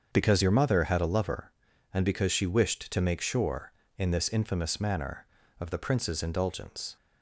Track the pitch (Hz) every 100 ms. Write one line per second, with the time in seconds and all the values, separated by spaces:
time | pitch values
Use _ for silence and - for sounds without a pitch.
0 | _ 104 107 95 95 113 143 95 78 87
1 | 85 104 101 - - _ _ _ _ 95
2 | 92 95 95 - 92 107 95 - - 104
3 | 90 85 - 127 90 65 - _ _ -
4 | 92 85 - 110 107 90 82 - 104 92
5 | 69 - _ _ _ _ 85 85 - 127
6 | - 80 82 87 92 - - - - -
7 | _ _